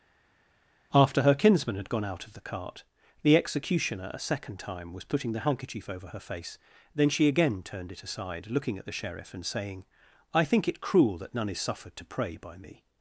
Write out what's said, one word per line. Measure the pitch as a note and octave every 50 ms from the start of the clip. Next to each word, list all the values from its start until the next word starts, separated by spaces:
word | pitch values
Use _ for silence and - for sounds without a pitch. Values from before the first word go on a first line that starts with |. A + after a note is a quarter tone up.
| _ _ _ _ _ _ _ _ _ _ _ _ _ _ _ _ _ _ -
"After | C#3 C3+ - - C#3
her | B2 C#3+ C#3
kinsman | C#3 - G#3+ G#3 D#3+ - A#2+ G2+
had | G2+ F#2+
gone | - - A2 G#2
out | G2+ F#2 G2+ -
of | - G#2
the | B2
cart, | _ - - F#2+ F2+ - - - - _ _ _ _ _ _ _
the | - D3+ D3+
executioner | E3 - - - D3 - - F3+ E3 - - A2 F#2+ F#2 - -
a | -
second | - - D3 C3+ - - G#2 -
time | - - F#2 F2+ F2 F2
was | F2 F#2+ -
putting | - - C#3 - A#2
the | A2 A2+
handkerchief | - D3+ C#3 - - - - G#2+ -
over | - F#2+ F#2 F#2
her | F2 - G2
face, | - - G2 F2 E2+ - - _ _ _ _ - _ _ _
then | D3 D3
she | D3 - - D#3 D3
again | C3+ E3+ E3+ C#3 G#2+ F#2+ F2
turned | - - G2 F2+ F2+ F#2
it | - -
aside, | F#2+ - - G2 F#2 F2 E2+ F2+
looking | G2+ A#2 C#3+ C#3 - G2+
at | F#2+ -
the | -
sheriff, | - - - F#2 E2+ F2+ F2 - -
and | F#2+ F2+
saying, | - - A2 G2+ G2+ F#2+ F#2+ - _ _ _ _ _ _ _ _ _ -
'I | E3 D#3+
think | - - A3 -
it | - - -
cruel | - - - F#3 C#3+ G#2+ F#2
that | E2 G2 - -
none | A#2+ A2
is | G2+ F#2 -
suffered | - - G#2 - - - _
to | - F2
pray | _ - - A#2+ F2+ E2+
by | F2 - E2+ E2
me.' | F2+ F#2+ - - _ _ _ _ _